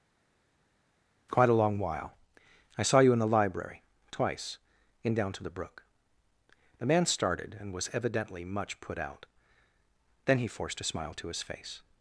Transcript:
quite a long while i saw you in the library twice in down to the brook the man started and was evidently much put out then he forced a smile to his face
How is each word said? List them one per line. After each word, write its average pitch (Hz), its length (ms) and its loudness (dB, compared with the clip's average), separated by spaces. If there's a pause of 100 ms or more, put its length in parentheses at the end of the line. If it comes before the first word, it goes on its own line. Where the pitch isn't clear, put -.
(1300)
quite 123 200 6
a 120 40 6
long 107 240 4
while 82 400 -6 (600)
i 107 60 0
saw 135 160 6
you 127 140 8
in 117 60 2
the 110 80 2
library 95 560 0 (280)
twice - 460 -4 (460)
in 117 120 0
down 98 180 -2
to - 100 -12
the 87 80 -8
brook - 340 -12 (920)
the 120 60 -8
man 165 200 4
started - 540 -2
and 101 140 -10
was 90 200 -8
evidently 107 520 -4
much 98 360 -8
put - 180 -10
out 73 260 -8 (1000)
then 135 140 4
he 120 80 -2
forced - 340 -8
a - 20 -10
smile 80 320 -6
to - 120 -12
his 82 160 -8
face - 380 -14 (200)